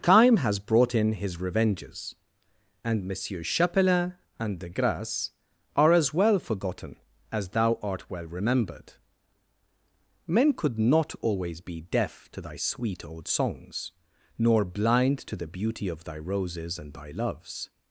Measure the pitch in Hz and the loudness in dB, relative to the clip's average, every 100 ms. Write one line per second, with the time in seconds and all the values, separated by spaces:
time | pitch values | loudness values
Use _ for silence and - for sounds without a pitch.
0 | - 202 247 220 123 101 - 117 123 117 | 8 8 8 6 4 0 2 4 6 4
1 | 107 104 98 85 92 98 113 98 67 - | 2 0 -4 -2 0 2 2 0 -6 -14
2 | - - _ _ _ _ _ _ 117 110 | -16 -16 _ _ _ _ _ _ -4 -2
3 | 92 92 - 90 85 - 175 196 95 180 | -2 -6 -6 -6 -4 0 2 4 4 2
4 | 175 - _ - 110 90 90 92 123 85 | 0 -8 _ -6 -4 -4 -6 0 0 0
5 | 110 - - _ _ _ _ - 156 170 | -6 -6 -8 _ _ _ _ 2 4 4
6 | 143 151 214 202 - 101 95 - 78 - | 2 2 2 2 0 -4 -4 -6 -12 -14
7 | _ _ _ 110 95 117 113 113 104 95 | _ _ _ -6 -2 0 2 2 -2 -4
8 | - 87 85 85 107 127 107 69 - _ | -6 -8 -6 -2 2 2 0 -6 -16 _
9 | _ _ _ _ _ _ _ _ _ _ | _ _ _ _ _ _ _ _ _ _
10 | _ _ - 180 294 - 143 110 110 160 | _ _ 0 2 2 2 -2 2 4 4
11 | 156 - 113 98 87 85 - 82 85 123 | 2 -2 -2 0 -4 -6 -8 -10 -2 0
12 | 98 - - - 85 73 - - 117 92 | 0 -4 -14 -12 -10 -6 -6 -4 -4 -4
13 | 78 82 - - 127 - - - - _ | -10 -10 -6 -2 -2 -4 -12 -12 -12 _
14 | _ _ _ - 117 113 95 92 110 120 | _ _ _ 0 4 4 2 0 2 4
15 | 131 143 - 95 80 90 110 113 98 82 | 2 0 -6 -8 -8 -4 -4 -2 -6 -6
16 | - 78 78 98 90 87 82 82 76 73 | -8 -8 -4 -2 -2 -6 -8 -8 -10 -12
17 | 73 82 117 76 - - - _ _ | -10 -4 -4 -4 -12 -14 -14 _ _